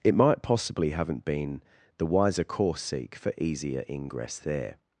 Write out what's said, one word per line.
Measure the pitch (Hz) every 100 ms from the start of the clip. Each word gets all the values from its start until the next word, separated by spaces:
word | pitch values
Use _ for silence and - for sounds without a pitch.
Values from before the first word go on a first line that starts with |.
It | 107
might | 104 139 -
possibly | - 120 - - 80
haven't | 78 82 65
been | - 73 71 67 _ _ _ -
the |
wiser | 82 95 101 90
course | 85 - 98 76
seek | - 69 57
for | - - -
easier | 80 73 73 65 -
ingress | 69 69 64 58 -
there. | 76 73 52 - _ _